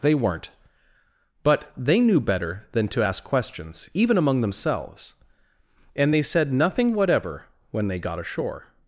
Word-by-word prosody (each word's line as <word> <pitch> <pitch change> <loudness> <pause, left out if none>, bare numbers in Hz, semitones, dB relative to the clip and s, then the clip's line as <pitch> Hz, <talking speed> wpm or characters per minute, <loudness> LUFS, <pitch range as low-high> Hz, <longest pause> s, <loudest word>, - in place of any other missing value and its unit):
They 150 +2 +4
weren't. 115 - -1 0.9
But 150 0 +2
they 145 - +3
knew 225 -9 +5
better 95 -2 -3
than 115 -3 0
to - - 0
ask - - 0
questions, 80 +1 -3
even 230 +3 +3
among 135 -6 +2
themselves. 105 -2 -3 0.8
And 140 +2 +3
they 155 -1 +4
said 150 -1 +1
nothing 185 - +2
whatever 195 -4 0 0.2
when 105 -2 -2
they 90 -2 -4
got 85 - -6
ashore. - - -6
140 Hz, 150 wpm, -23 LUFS, 105-170 Hz, 0.9 s, knew